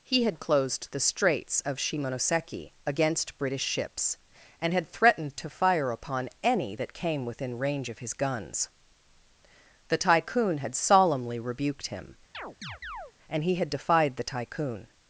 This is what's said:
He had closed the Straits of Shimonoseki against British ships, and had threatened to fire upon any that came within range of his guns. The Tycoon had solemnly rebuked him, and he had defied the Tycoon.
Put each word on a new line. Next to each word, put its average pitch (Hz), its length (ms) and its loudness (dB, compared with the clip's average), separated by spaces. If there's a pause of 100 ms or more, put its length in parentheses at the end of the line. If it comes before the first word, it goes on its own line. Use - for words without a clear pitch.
He 254 200 0
had 196 160 0
closed 135 520 0
the 139 80 -6
Straits - 640 0
of 139 180 -4
Shimonoseki 135 920 -4 (140)
against 156 520 0
British 135 260 -2
ships, - 540 -4 (440)
and 170 100 0
had 180 160 0
threatened 185 500 2
to - 120 -8
fire 165 420 2
upon 127 380 -4 (120)
any 170 340 0
that 110 200 -6
came 151 320 -2
within 120 320 -6
range 135 320 -2
of 110 80 -10
his 117 160 -8
guns. 117 560 -4 (1200)
The 160 100 0
Tycoon 175 600 4
had 127 180 -6
solemnly 139 640 4
rebuked 123 480 -4
him, - 300 -10 (1120)
and 156 140 -2
he 180 120 2
had 170 140 -2
defied 147 480 2
the 123 80 -4
Tycoon. 123 640 -6 (200)